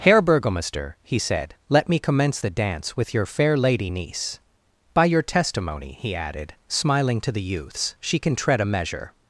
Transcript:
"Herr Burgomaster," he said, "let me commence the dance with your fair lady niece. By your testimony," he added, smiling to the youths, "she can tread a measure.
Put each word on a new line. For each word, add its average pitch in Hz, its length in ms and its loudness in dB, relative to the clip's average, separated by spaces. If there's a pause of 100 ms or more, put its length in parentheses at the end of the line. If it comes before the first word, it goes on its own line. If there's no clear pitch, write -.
"Herr 208 180 8
Burgomaster," 98 840 0
he 123 160 -2
said, 80 340 -2 (160)
"let 143 180 4
me 170 120 2
commence 139 420 0
the 104 100 -2
dance 90 460 -4
with - 180 -4
your 107 120 0
fair 147 320 0
lady 120 320 2
niece. - 520 -8 (540)
By 165 120 6
your 165 180 2
testimony," 76 760 -4
he 104 140 -4
added, 76 400 -8 (140)
smiling 135 540 0
to 127 100 -2
the 107 100 -4
youths, - 580 -6
"she - 200 -2
can 151 160 0
tread 123 260 0
a 104 40 2
measure. 95 500 -4 (160)